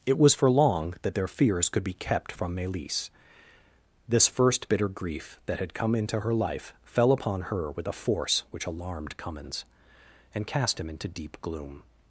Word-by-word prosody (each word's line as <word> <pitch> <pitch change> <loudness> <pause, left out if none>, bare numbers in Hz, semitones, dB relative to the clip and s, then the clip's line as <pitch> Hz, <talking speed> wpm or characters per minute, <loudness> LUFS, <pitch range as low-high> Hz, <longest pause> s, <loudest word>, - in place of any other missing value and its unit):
It 135 +1 +3
was 145 -2 +9
for 135 - +4
long 100 - +4
that - - -2
their 95 -3 0
fears 90 - +3
could 105 +2 -1
be 95 -2 -4
kept 90 - -3
from 90 0 -5
Mélisse. 90 0 -4 1.0
This 115 0 +8
first 125 0 +3
bitter 105 -1 +2
grief 90 -4 -8
that - - -3
had - - -5
come 115 0 0
into 110 0 -1
her 115 +2 -1
life 115 0 -2
fell 120 +2 +4
upon 110 -8 0
her 90 -7 -4
with - - -8
a - - -2
force - - +1
which - - -7
alarmed 85 -3 -8
Cummins, - - -8 0.7
and 105 0 -5
cast 140 -3 0
him 80 - -6
into 80 0 -8
deep 80 -3 -11
gloom. 75 -4 -9
95 Hz, 185 wpm, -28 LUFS, 85-115 Hz, 1.0 s, was